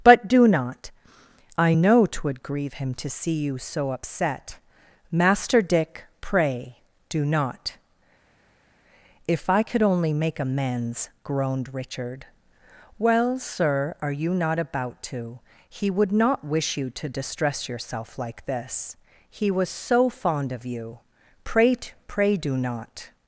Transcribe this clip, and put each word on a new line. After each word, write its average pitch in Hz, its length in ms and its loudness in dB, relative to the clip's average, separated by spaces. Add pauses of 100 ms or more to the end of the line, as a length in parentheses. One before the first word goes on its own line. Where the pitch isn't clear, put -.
But 233 240 8
do 247 200 8
not, 135 440 0 (680)
I 165 160 4
know 196 340 6
'twould - 380 -4
grieve 143 320 -6
him 131 200 -6
to - 140 -8
see 160 300 -4
you 143 200 -2
so 139 340 -4
upset, - 640 -6 (500)
Master 185 520 2
Dick, 165 420 0 (180)
pray, 127 580 -2 (300)
do 151 160 -2
not,!" 147 500 -2 (1500)
"If 170 220 -2
I 202 120 4
could 220 200 0
only 175 320 2
make 156 260 -2
amends!" 127 680 -2 (120)
groaned 131 520 -4
Richard. 131 540 -10 (720)
"Well, 233 420 2
sir, 143 600 0
are 143 120 -4
you 160 200 -2
not 160 240 0
about 131 440 -6 (100)
to? 120 300 -10 (260)
He 202 220 -2
would 190 240 2
not 226 320 2
wish 156 320 -2
you 131 140 -4
to - 180 -8
distress - 580 -4
yourself 120 500 -10
like 120 280 -8
this! 127 500 -8 (340)
He 202 220 -2
was 185 160 0
so 247 400 2
fond 143 460 -2
of 120 100 -10
you! 117 360 -8 (440)
Pray, 233 320 4 (320)
pray 202 300 0
do 139 180 -2
not!" 123 540 -6 (180)